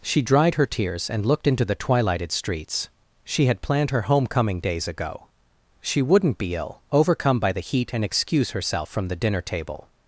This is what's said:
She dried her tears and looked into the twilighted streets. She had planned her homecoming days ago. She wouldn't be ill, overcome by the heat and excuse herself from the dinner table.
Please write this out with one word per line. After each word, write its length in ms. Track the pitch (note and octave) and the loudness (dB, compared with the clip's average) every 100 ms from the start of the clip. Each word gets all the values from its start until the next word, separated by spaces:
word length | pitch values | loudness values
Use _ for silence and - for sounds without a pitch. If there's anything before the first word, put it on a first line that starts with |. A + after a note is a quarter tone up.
She 200 | - D#3 | 0 0
dried 340 | A#2 C3+ E3 | 4 4 4
her 100 | D#3+ | 2
tears 440 | C#3 - F#2 F2 - | 0 0 -2 -4 -4
and 160 | A2+ | -2
looked 220 | G#2 D3+ D3+ | 0 2 2
into 160 | B2 | 2
the 120 | G2+ | 0
twilighted 560 | G2+ - B2 G#2+ F2 F2 | -2 2 2 2 0 -2
streets. 580 | - - E2 - - - _ _ _ | -4 -4 -6 -6 -8 -8 _ _ _
She 220 | - - | -6 2
had 160 | B2+ A2 | 2 2
planned 300 | - C#3+ D3 | -2 -2 0
her 120 | B2+ | -2
homecoming 560 | G2+ C#3+ B2+ B2+ A2 F#2 | 2 2 2 0 0 0
days 280 | F#2 E2+ - | -2 -4 -6
ago. 400 | E2 D#2 - - _ _ _ _ _ | -6 -8 -8 -16 _ _ _ _ _
She 220 | - D3 | -4 -2
wouldn't 360 | C3 G3 F#3 A2 | 4 4 4 0
be 180 | F#2 | -4
ill, 260 | E2+ D2 - _ | -4 -6 -10 _
overcome 480 | C#3+ D#3 E3 C#3 B2 | 2 4 2 2 2
by 120 | G2 | 0
the 80 | F#2+ | -2
heat 320 | - C3 B2 | -2 -2 -2
and 120 | A#2+ | -2
excuse 460 | G#2 - - D#3 A#2+ | -2 -2 0 0 0
herself 380 | G2 - F2+ D#2 | -4 -4 -4 -4
from 200 | - F#2 | -4 -4
the 60 | |
dinner 260 | F2 A2 G2 | -2 0 -2
table. 480 | - F2+ D2+ D2 - _ | -2 -6 -6 -10 -14 _